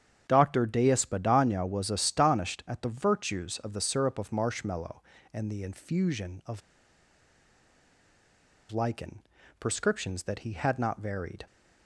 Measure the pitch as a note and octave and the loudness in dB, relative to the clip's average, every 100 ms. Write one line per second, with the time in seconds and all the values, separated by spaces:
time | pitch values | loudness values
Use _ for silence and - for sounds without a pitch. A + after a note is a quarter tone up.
0 | _ _ - C3+ C#3+ C3 A2+ A#2 C3 B2+ | _ _ 4 6 8 4 2 4 4 4
1 | - G2+ A2 B2+ C3 F#2+ F#2 G2+ G2 G2+ | 2 -2 4 4 4 2 0 -2 -2 -2
2 | - - D3 B2 F2+ - - A#2+ B2 A#2 | 0 4 4 4 -2 -8 -10 -6 -6 -2
3 | G3+ G3+ - F#2+ F2 - A2 G#2 - C3+ | 0 0 -2 -6 -6 -8 -8 -4 -2 0
4 | C3+ A#2+ G2+ A2 A2+ - G#2 F2 E2+ - | 0 -2 -4 -2 -2 -2 -4 -4 -6 -14
5 | _ - _ A2 G#2+ G#2 F#2+ G2 - E3+ | _ -20 _ -6 -6 -6 -8 -10 -4 0
6 | F#3 A#2+ F#2 F#2 - A2 _ _ _ _ | 0 0 -6 -10 -10 -10 _ _ _ _
7 | _ _ _ _ _ _ _ _ _ _ | _ _ _ _ _ _ _ _ _ _
8 | _ _ _ _ _ _ _ G#2+ A#2 A2+ | _ _ _ _ _ _ _ -2 -2 -2
9 | - - _ _ - _ A#2 - - - | -10 -14 _ _ -20 _ -4 0 0 0
10 | G2+ F#2 - G#2 A2+ G#2+ C#3 B2+ A2+ - | -4 -6 -4 -6 -6 -2 0 0 -2 -2
11 | G#2 G2 - - - _ _ _ | -6 -6 -6 -10 -16 _ _ _